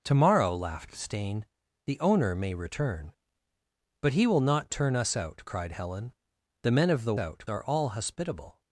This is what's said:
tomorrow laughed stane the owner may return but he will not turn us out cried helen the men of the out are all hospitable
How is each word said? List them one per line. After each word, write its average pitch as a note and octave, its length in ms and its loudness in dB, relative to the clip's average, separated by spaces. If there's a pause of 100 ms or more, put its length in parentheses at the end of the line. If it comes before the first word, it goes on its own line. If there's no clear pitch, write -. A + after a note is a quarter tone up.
tomorrow C#3+ 520 4
laughed E2+ 400 -6
stane G#2 500 -6 (400)
the C#3 140 -4
owner D3+ 360 2
may F#2+ 180 -2
return F2 600 -6 (880)
but D3 120 2
he G3+ 120 4
will G3 160 4
not C#3+ 300 2
turn C#3 240 0
us B2 200 0
out F2 300 -6
cried F2 260 -6
helen F#2 440 -8 (480)
the A#2+ 100 2
men D#3 180 4
of C3 140 0
the A2+ 140 0
out E2 320 -6
are G#2+ 160 -4
all C#3+ 260 -2
hospitable A2+ 680 -8 (120)